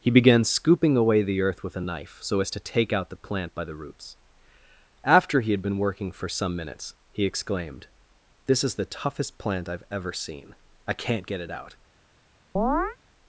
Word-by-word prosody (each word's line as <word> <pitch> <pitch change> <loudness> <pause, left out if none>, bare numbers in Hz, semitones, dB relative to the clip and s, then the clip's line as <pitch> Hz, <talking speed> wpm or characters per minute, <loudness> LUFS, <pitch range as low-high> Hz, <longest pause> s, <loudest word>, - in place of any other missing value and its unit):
He - - +3
began 120 -1 +9
scooping 160 +4 +5
away 110 -2 +6
the 100 -1 -1
earth 95 -2 -1
with 95 -1 -7
a - - -5
knife 85 -5 -8
so 100 - 0
as 95 -1 -1
to - - -5
take 110 +2 0
out 95 -5 -1
the - - -12
plant 95 -3 -6
by 85 - -5
the 80 -1 -10
roots. 75 -2 -14 0.9
After 150 -2 +6
he 110 -2 -1
had 100 -2 0
been 100 -1 -2
working 100 -1 -2
for - - -8
some 90 -2 -2
minutes 85 -3 -9 0.2
he 100 - -1
exclaimed: 85 - -4 0.6
"This 135 0 +4
is 135 -5 -1
the - - -3
toughest - - -5
plant 95 -3 -3
I've 85 0 -7
ever 95 -3 -6
seen; 75 -4 -8 0.3
I - - 0
can't 115 -6 -3
get 95 -2 -5
it 85 - -10
out." - - -11
100 Hz, 190 wpm, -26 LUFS, 90-115 Hz, 0.9 s, began